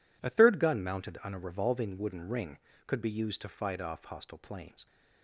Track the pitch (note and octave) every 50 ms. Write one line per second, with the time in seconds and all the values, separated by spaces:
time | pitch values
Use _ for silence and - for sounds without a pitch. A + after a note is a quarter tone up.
0 | _ _ _ _ - C3 - - A3+ A#3+ G#3 D3 E3+ D#3+ C#3+ G#2+ F2+ F#2 F#2+ F#2+
1 | - - F2 - - G2 G2 F#2 F2 F2+ F2 G2 G2 A#2 B2+ A#2+ A#2 G2+ F#2+ F#2
2 | G#2 G#2 F#2 F2 E2+ F#2 A#2+ B2 F#2+ D#2 C#2+ - _ _ - _ _ - C#3 A#2+
3 | G#2+ A2+ G#2+ G#2+ A2 G#2+ G2 - - G2+ - - G#2+ G2 F#2+ F2+ F2+ E2 D#2+ -
4 | - - F2 D#2+ - - E2 D#2 - - G#2 F#2 D#2+ D#2+ - - - _ _ _
5 | _ _ _ _